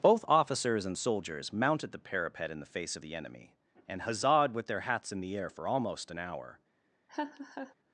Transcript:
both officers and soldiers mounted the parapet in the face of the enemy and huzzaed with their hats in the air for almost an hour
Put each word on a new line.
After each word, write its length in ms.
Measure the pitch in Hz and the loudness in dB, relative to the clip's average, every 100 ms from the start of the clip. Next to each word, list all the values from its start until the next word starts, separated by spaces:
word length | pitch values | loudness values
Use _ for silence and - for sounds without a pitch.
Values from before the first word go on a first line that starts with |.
both 240 | 190 226 - | 8 6 6
officers 600 | 156 147 131 123 110 95 | 4 6 0 2 2 0
and 100 | 87 | -2
soldiers 560 | 127 107 85 76 71 | 0 0 -2 -8 -6
mounted 380 | 104 131 156 - | 0 2 2 -2
the 80 | - | -12
parapet 500 | - 95 82 - 80 | -4 -2 -2 -4 -6
in 100 | 78 | -6
the 60 | |
face 300 | 71 92 82 | -8 -8 -6
of 100 | - | -8
the 140 | 76 | -8
enemy 400 | 80 64 60 - _ _ - - | -10 -10 -14 -20 _ _ -20 -10
and 160 | 92 | -6
huzzaed 500 | 113 110 131 151 143 | -4 0 4 6 4
with 140 | 113 113 | 0 -4
their 140 | 101 | -4
hats 300 | 127 117 - | -2 -2 -2
in 100 | 98 | -6
the 140 | 92 | -4
air 140 | 101 85 | -4 -6
for 220 | - 85 | -6 -2
almost 420 | 131 110 80 - | 0 -2 -6 -8
an 80 | 85 | -8
hour 400 | 87 76 62 - _ _ _ _ _ - 294 - 277 - 262 _ _ | -6 -8 -10 -18 _ _ _ _ _ -8 -8 -8 -14 -12 -14 _ _